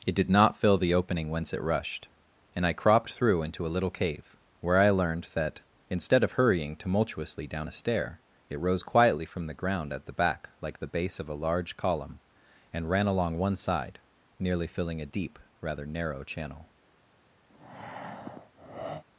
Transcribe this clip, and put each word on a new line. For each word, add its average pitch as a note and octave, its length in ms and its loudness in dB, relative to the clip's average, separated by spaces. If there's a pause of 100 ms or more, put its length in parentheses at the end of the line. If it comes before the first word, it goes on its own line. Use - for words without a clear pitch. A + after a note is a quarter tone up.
It F2+ 120 -2
did F#2 160 2
not G#2 260 6
fill G2+ 220 4
the E2+ 160 4
opening F2 340 0
whence E2 240 -2
it - 80 -4
rushed, - 460 -4 (480)
and F2+ 100 0
I E2+ 80 2
cropped A2 400 4
through F#2+ 300 2
into E2 240 -4
a D#2+ 60 -2
little F2+ 180 0
cave, - 440 -4 (240)
where F2+ 200 4
I G2+ 100 8
learned F2 460 2
that, D#2 260 -2 (280)
instead A2+ 340 2
of G2+ 100 -2
hurrying E2+ 440 2
tumultuously F2+ 720 -2
down D#2 200 -6
a - 60 -10
stair, F2+ 500 -4 (260)
it C#2+ 120 -8
rose F2+ 240 0
quietly G2 420 4
from E2+ 220 -8
the D#2 80 -8
ground F2 380 -4
at C2+ 120 -8
the C#2+ 80 -14
back E2 380 0 (100)
like D#2 200 -8
the D2+ 120 -8
base F2 260 -2
of D2+ 120 -8
a D2 100 -6
large E2+ 360 -2
column, D2 420 -4 (520)
and E2 200 -4
ran G2+ 160 4
along F2 320 0
one G2 160 0
side, E2 440 -4 (400)
nearly F2+ 280 -2
filling E2 340 -4
a D2+ 60 -8
deep, E2+ 320 -6 (220)
rather D2 260 -6
narrow D#2 360 -4
channel. D2+ 460 -10 (2500)